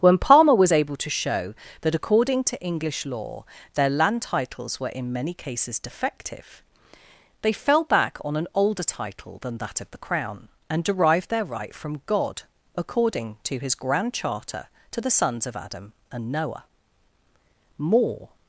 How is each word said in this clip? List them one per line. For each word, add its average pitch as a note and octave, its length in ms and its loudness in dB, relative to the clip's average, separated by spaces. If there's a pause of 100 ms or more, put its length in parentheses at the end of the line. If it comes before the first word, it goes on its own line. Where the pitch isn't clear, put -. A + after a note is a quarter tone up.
When F3+ 160 8
Palmer D4 380 8
was F#3 180 6
able D3 240 2
to - 140 -10
show G#2 440 -4 (280)
that, D#3+ 120 2
according A#3+ 500 2
to - 180 -4
English D#3+ 420 -4
law, A2+ 400 -8 (300)
their C#3 160 4
land F3 320 2
titles - 580 -4
were B2+ 160 -6
in B2 160 -6
many C3+ 220 -4
cases A#2+ 440 -8
defective, - 840 -10 (800)
they G#3+ 100 2
fell D4+ 320 2
back D3+ 380 0
on D3 140 -4
an D#3+ 180 -2
older G3+ 300 2
title G2+ 580 -8
than A#2 160 -6
that - 240 -8
of - 80 -14
the - 140 -18
Crown A2+ 440 -6 (220)
and D#3+ 140 0
derived F3+ 460 2
their A3+ 140 0
right A2+ 300 -8
from D3 320 -8
God, F3 380 -2 (320)
"according D3 680 -2
to C3+ 140 -4
his B2+ 160 -4
Grand E3 400 -2
Charter - 540 -6 (240)
to A3+ 100 -4
the B3+ 80 -2
Sons A#2+ 360 0
of A#2+ 80 -8
Adam G2+ 380 -12 (180)
and A#2+ 220 -6
Noah." D3+ 320 -4 (1120)
More E3+ 540 0 (180)